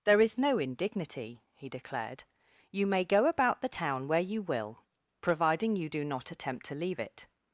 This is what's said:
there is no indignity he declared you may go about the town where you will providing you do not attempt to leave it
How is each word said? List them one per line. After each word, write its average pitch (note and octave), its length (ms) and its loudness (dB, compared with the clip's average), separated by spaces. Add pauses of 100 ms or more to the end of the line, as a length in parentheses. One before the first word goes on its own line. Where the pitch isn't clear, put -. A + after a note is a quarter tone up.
there G#3 180 6
is A3 140 4
no C4+ 220 2
indignity B2+ 840 -4 (100)
he C#3 160 -14
declared B2 540 -8 (480)
you G3 160 0
may F#3+ 180 2
go G#3 220 4
about C#4 340 2
the B3+ 80 -4
town C#3 380 -2
where D#3 120 4
you G3 220 -2
will A#2+ 380 -4 (420)
providing E3 540 2
you D#3+ 160 -4
do D3 160 -2
not C#3 260 -6
attempt B2+ 360 -8
to C#3 80 -8
leave E3+ 240 -4
it - 280 -10 (260)